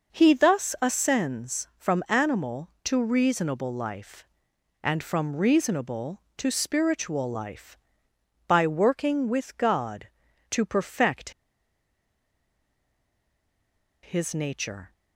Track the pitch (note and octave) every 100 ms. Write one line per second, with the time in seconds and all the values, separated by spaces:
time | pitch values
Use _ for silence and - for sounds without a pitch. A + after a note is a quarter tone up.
0 | _ - E4 C#4+ D#4 G4 - - B3 -
1 | - C4 D3+ A#2+ B2 - - _ - F3+
2 | - A3+ D4+ A#3 C3 B2 E3 _ - C4
3 | A3+ B3 B3+ B3 D#3+ B2+ C3 B2 A2+ G2+
4 | G#2 - _ _ _ _ _ _ - D#3+
5 | - E3+ D3+ C#3+ G#3 D#4 - D#3+ B2+ A#2
6 | B2+ G3 _ - C4+ - - D4 D#4+ D#4+
7 | - D3 B2+ A2+ G#2 F2 - - _ _
8 | _ _ _ _ - E3+ D#3+ D#3 G#3+ C#4
9 | D4 D4 B3 B3+ - - A#3 E3 A#2 G#2
10 | - _ _ _ _ - A3 G3+ - -
11 | A3+ C#3 - - _ _ _ _ _ _
12 | _ _ _ _ _ _ _ _ _ _
13 | _ _ _ _ _ _ _ _ _ _
14 | - F3 D#3+ D#3 D3 C3+ - G2+ F2+ _
15 | _